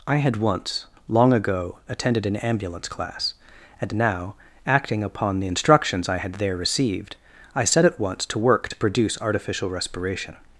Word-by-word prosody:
I 140 +1 +3
had 140 -6 +2
once, 105 -4 -1 0.2
long 120 +3 +6
ago, 100 -6 0
attended 115 -4 -1
an 100 0 -1
ambulance 105 -6 -4
class, - - -4 0.5
and - - -5
now, 105 -3 0 0.3
acting 130 -6 +2
upon 100 -1 -2
the 95 - -3
instructions 95 - +4
I 95 -1 0
had 90 0 -6
there 100 -2 -2
received, 95 +4 -1 0.4
I - - +1
set 165 +1 +6
at 175 - +4
once 95 -3 -2
to - - -4
work - - +3
to - - -9
produce - - +1
artificial 100 - -2
respiration. 90 +1 -5
100 Hz, 165 wpm, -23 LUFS, 95-115 Hz, 0.5 s, long